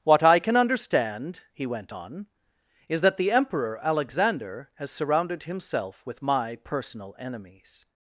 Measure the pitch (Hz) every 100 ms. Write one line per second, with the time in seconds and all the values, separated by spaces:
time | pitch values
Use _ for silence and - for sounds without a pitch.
0 | - 151 165 175 190 240 240 254 - 147
1 | 110 107 147 180 _ - 131 117 95 98
2 | 87 170 202 _ _ _ _ _ _ 160
3 | 185 185 185 240 269 160 117 110 156 156
4 | 135 156 214 156 101 104 139 _ 143 -
5 | 147 151 175 170 151 185 - 131 95 -
6 | - 117 139 135 117 117 - 143 - 113
7 | 98 - 127 120 95 95 - - - _